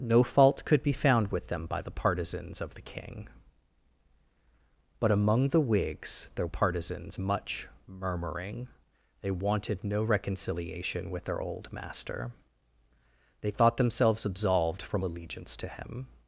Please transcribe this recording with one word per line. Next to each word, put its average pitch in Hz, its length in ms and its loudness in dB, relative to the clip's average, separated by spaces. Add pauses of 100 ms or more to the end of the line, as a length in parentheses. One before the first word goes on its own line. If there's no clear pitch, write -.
No 117 200 6
fault 135 420 6
could 151 160 4
be 143 120 0
found 120 380 2
with - 180 -4
them 82 180 -4
by 85 160 -4
the - 80 -8
partisans 85 680 -2
of 80 140 -8
the - 80 -14
King. - 480 -12 (1700)
But 107 120 4
among 107 380 4
the 165 100 4
Whigs 95 760 0
there 90 140 -2
partisans 87 680 -2
much - 520 -4 (180)
murmuring. 92 800 -4 (540)
They 98 100 0
wanted 101 500 0
no 104 220 0
reconciliation 90 1040 -2
with 90 140 -6
their 90 160 -2
old 90 320 -6
master. - 600 -6 (1080)
They 104 120 -2
thought 117 260 4
themselves 113 480 4
absolved 92 560 2
from 92 240 -2
allegiance 85 540 -6
to - 100 -6
him. - 420 -10 (180)